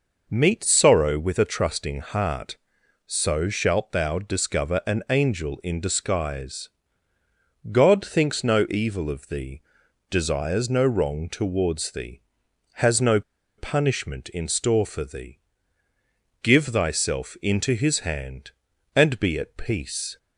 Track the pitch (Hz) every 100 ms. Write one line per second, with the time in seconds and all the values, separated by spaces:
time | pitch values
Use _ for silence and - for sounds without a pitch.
0 | _ _ _ 107 160 226 - - 151 98
1 | 76 76 85 90 104 - 82 - 73 71
2 | - 107 92 67 52 - _ _ _ _
3 | _ - - 78 90 - 98 90 - 90
4 | 76 87 101 95 - 78 73 87 - 107
5 | - 131 143 95 76 69 90 85 92 -
6 | - 92 76 69 65 - - _ _ _
7 | _ _ _ _ _ _ 117 113 160 202
8 | - - 151 - 120 110 - 104 113 101
9 | 73 69 - 71 65 69 _ _ _ _
10 | _ 92 78 73 73 95 120 127 131 107
11 | 73 73 82 - 104 92 90 80 - -
12 | 60 62 _ _ _ _ _ - 117 113
13 | 123 107 - _ _ _ - 147 143 -
14 | - 67 - 87 80 - - 113 101 -
15 | 71 65 64 - _ _ _ _ _ _
16 | _ _ _ _ 110 135 135 113 82 -
17 | - 67 - - 95 101 - 113 147 -
18 | 87 73 65 65 - _ _ _ _ -
19 | 151 123 98 73 - - - 104 67 -
20 | - - _